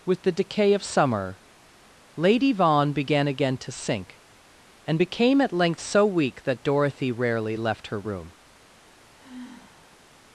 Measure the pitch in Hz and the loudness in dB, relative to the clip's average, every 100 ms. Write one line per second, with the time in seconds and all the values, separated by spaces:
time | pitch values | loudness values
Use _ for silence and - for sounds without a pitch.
0 | - 185 196 175 190 - 202 202 - - | -2 0 0 -2 -4 2 2 2 2 2
1 | 143 107 95 92 - - - - - - | 2 0 -4 -10 -20 -20 -20 -20 -20 -20
2 | - - 175 233 269 202 170 147 143 147 | -16 -2 2 2 2 2 2 4 2 -2
3 | 139 147 143 139 135 131 - - - 113 | 0 0 0 0 -2 -2 -8 -10 -6 -6
4 | 90 - - - - - - - - 160 | -6 -18 -20 -20 -20 -20 -20 -14 -4 0
5 | 175 - 240 277 254 175 170 160 - 202 | 0 2 2 4 2 0 0 0 0 2
6 | 208 175 135 - - 123 - 143 143 - | 2 2 -2 -2 -6 -2 0 0 0 -2
7 | 131 117 123 113 110 110 113 104 - 107 | -4 -2 -2 -2 -2 -2 -2 -4 -6 -8
8 | 104 95 82 - - - - - - - | -6 -8 -10 -20 -20 -20 -20 -20 -20 -20
9 | - - 262 254 240 208 190 - - - | -20 -20 -20 -18 -16 -20 -20 -20 -20 -20
10 | - - - | -20 -20 -20